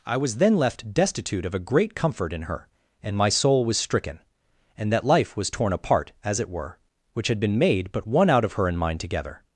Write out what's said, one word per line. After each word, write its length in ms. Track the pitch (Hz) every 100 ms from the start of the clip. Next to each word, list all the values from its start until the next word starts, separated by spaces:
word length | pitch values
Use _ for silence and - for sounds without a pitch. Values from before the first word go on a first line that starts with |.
I 120 | - 123
was 200 | 139 110
then 200 | 202 208
left 360 | 127 - 110
destitute 520 | 104 185 - - -
of 80 | 95
a 60 | 95
great 340 | 90 139 220
comfort 380 | - 165 - 85
in 100 | 82
her, 240 | 80 82 _ _ _ _
and 120 | 107
my 140 | 101 104
soul 360 | - 143 135
was 120 | 117 113
stricken; 420 | - 113 - 73 _ _ _ _ _ -
and 140 | 107
that 140 | 110
life 320 | 123 160 110 -
was 120 | 95
torn 240 | - 107
apart, 380 | 90 - 98 73 _
as 160 | 104 101
it 100 | 90
were, 300 | 87 71 - _ _ _
which 140 | - 110
had 120 | 107
been 200 | 104 107
made 320 | 180 101 92
but 160 | 110 107
one 220 | 135 196
out 140 | 127
of 100 | 107
her 140 | - 90
and 120 | 87
mine 180 | 82 80
together. 460 | 87 85 71 - _